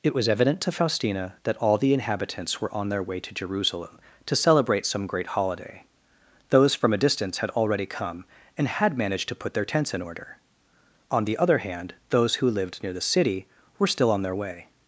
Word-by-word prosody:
It 155 - +1
was 120 -3 +2
evident 125 - +3
to 180 - 0
Faustina 115 - -1
that 110 - -1
all 105 -2 +3
the 135 +3 +3
inhabitants 115 -7 -2
were - - -5
on 100 -1 -3
their 100 -1 -2
way 90 0 -6
to - - -11
Jerusalem 95 -3 -3 0.3
to - - -1
celebrate 140 - +4
some 100 -1 -2
great 90 -1 -4
holiday. 95 -2 -4 0.6
Those 135 +1 +7
from 120 -4 +2
a 105 - +2
distance 135 -9 +1
had - - -3
already 105 -4 0
come, 85 0 -8 0.3
and 145 - +1
had 210 -5 +1
managed 100 -5 -1
to - - -5
put - - -8
their 105 - -1
tents 150 +4 -1
in 95 - -3
order. 85 -2 -11 0.7
On 115 - +2
the 110 +1 -2
other 175 0 +4
hand, 90 -2 -8 0.2
those 120 -2 +4
who 130 - +2
lived 95 -5 -3
near 95 -2 -6
the 90 - -8
city 95 - +1 0.3
were 200 -1 +2
still 125 -8 +3
on 100 -2 0
their 95 0 -3
way. 90 -4 -8
105 Hz, 205 wpm, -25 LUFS, 95-135 Hz, 0.7 s, Those